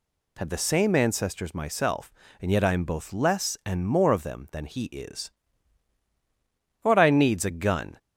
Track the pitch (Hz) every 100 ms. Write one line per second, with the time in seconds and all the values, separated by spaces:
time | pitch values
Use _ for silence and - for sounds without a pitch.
0 | _ _ _ - 85 85 - 160 214 170
1 | 117 - 98 - 87 87 76 - 131 -
2 | - _ - - 90 101 98 90 85 80
3 | - 98 156 196 - - - 90 92 160
4 | 185 101 80 60 71 78 76 127 113 69
5 | 65 - - _ _ _ _ _ _ _
6 | _ _ _ _ _ _ _ _ 220 208
7 | 160 143 139 98 98 85 101 85 50 50
8 | _